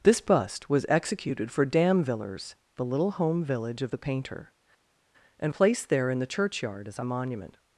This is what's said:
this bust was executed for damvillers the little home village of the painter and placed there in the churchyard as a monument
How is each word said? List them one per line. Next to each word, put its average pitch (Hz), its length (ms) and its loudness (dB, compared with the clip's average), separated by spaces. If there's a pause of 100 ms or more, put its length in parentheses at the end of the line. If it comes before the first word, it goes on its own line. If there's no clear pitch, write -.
this 226 160 8
bust - 480 0
was 143 220 2
executed 139 600 -2
for 143 120 2
damvillers 135 920 0 (200)
the 127 100 -4
little 143 260 0
home 170 320 0
village 120 400 -4
of 123 80 -4
the 127 80 -4
painter - 560 -6 (840)
and 156 160 -2
placed 202 400 2
there 127 220 2
in 127 80 -2
the 127 80 -2
churchyard 107 640 -4
as 101 100 -12
a 123 60 -6
monument 123 520 -6 (200)